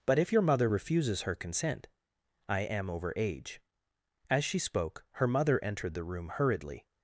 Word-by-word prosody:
"But 135 Hz, +3 st, +5 dB
if 175 Hz, +6 st, +2 dB
your 225 Hz, -1 st, +7 dB
mother 135 Hz, -, +4 dB
refuses 115 Hz, -, +1 dB
her 95 Hz, -2 st, -3 dB
consent?" 85 Hz, -2 st, -3 dB, 0.6 s
"I 100 Hz, 0 st, 0 dB
am 105 Hz, -3 st, -3 dB
over 85 Hz, 0 st, -4 dB
age." 95 Hz, -, -4 dB, 0.7 s
As 130 Hz, +2 st, +4 dB
she 185 Hz, -, 0 dB
spoke 85 Hz, -, -3 dB
her 130 Hz, -, +1 dB
mother 135 Hz, 0 st, +3 dB
entered 100 Hz, -5 st, -4 dB
the 85 Hz, -, -5 dB
room 85 Hz, -1 st, -8 dB
hurriedly. 95 Hz, -, -1 dB
105 Hz, 170 wpm, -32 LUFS, 90-140 Hz, 0.7 s, your